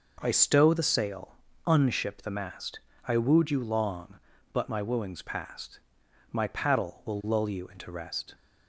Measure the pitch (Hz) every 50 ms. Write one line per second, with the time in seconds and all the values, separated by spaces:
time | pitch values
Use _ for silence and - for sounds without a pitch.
0 | _ _ _ - - 127 110 - - - - 143 147 160 165 165 156 - - 131
1 | 107 101 98 92 95 - - _ _ - - - _ 175 160 147 139 127 - -
2 | - 104 95 - - 107 98 104 98 90 - - - - - - _ _ _ _
3 | _ - 120 117 117 127 151 165 160 - 147 135 123 110 110 110 110 101 92 87
4 | 87 - - - _ _ _ _ _ _ - 127 - - 113 107 101 107 123 120
5 | 107 95 90 - - - - 92 82 - - - - - - - _ _ _ _
6 | _ _ _ _ _ _ - 117 110 104 - - - 143 139 120 98 87 - -
7 | _ 110 104 104 101 107 110 107 107 107 101 92 92 - 98 95 - - 87 85
8 | 82 87 - - - - - _ _ _ _ _ _